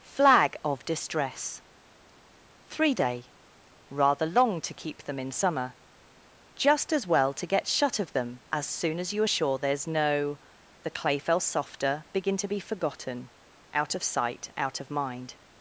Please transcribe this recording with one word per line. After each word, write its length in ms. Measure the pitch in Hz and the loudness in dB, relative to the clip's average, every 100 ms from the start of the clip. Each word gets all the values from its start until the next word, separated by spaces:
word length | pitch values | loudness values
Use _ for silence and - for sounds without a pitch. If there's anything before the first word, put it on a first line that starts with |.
Flag 560 | - - 277 240 147 - | -10 4 6 8 4 0
of 180 | 147 135 | -4 -2
distress. 760 | - 160 - 160 135 - - - - - - - - - - - - - | -2 -4 -2 -2 -2 -4 -12 -12 -18 -20 -20 -20 -20 -20 -20 -20 -20 -20
Three 280 | - - 311 | -14 0 2
day. 340 | 240 127 123 - - - - - - - | 4 0 -2 -10 -20 -20 -20 -20 -20 -10
Rather 360 | 139 139 143 | 4 4 4
long 340 | 160 190 247 170 | 2 4 4 2
to 120 | - | -6
keep 300 | - 156 - | -8 -10 -10
them 160 | - 139 | -8 -6
in 120 | 131 | -6
summer. 440 | - 185 151 127 - - - - - - - - | 0 0 0 -4 -8 -20 -20 -20 -20 -20 -20 -20
Just 360 | - 269 294 - | 0 2 4 2
as 160 | 302 190 | -2 2
well 260 | 156 135 | 4 4
to 100 | 143 | 0
get 220 | 170 196 - | -2 -2 0
shut 320 | - 285 - | 0 0 0
of 120 | 180 | -2
them 300 | 139 120 123 - | -2 -4 -8 -6
as 160 | 151 143 | -4 -4
soon 320 | - 165 165 | -2 -2 -2
as 140 | 180 | -4
you 100 | 202 | -2
are 40 | 214 | 0
sure 320 | - 147 135 | 0 0 0
there's 280 | 139 143 165 | 0 -2 -2
no. 540 | 160 151 147 147 143 - - - - | 0 2 2 0 -4 -14 -20 -20 -10
The 80 | 160 | -8
clay 260 | - 151 143 | -4 -2 0
fell 200 | - 170 | 2 2
softer. 680 | - 160 139 - 139 151 - | 2 -2 -4 -2 0 0 -2
Begin 240 | 196 190 196 | -2 0 -2
to 100 | 190 | -2
be 120 | 202 | -4
forgotten. 720 | - 196 151 - - 123 123 - - - - | -4 -2 -2 -4 -8 -8 -12 -18 -20 -20 -4
Out 220 | 147 147 | -4 -2
of 80 | - | -4
sight, 480 | - 139 120 123 - | -2 -2 -2 -4 -10
out 240 | - 135 - | -6 -4 -6
of 120 | 135 | -6
mind. 440 | 147 139 123 127 - - - | -4 -4 -6 -12 -16 -20 -20